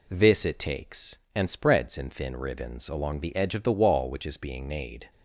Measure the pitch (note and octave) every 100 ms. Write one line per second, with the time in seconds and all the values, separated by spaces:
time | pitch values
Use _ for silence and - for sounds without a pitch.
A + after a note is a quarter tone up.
0 | _ F#2 G#2+ G2+ F2 - - C#2 - -
1 | - - _ G#2+ F#2+ - D3 G2+ A#1+ -
2 | C2+ - C2+ B1+ C2+ B1+ B1 B1 - D2+
3 | D2 D2 E2+ F#2+ G2 G#2+ B2 G2+ G#2+ D2
4 | C2 C2+ D#2 - D2 B1 C2+ D2+ B1+ -
5 | - _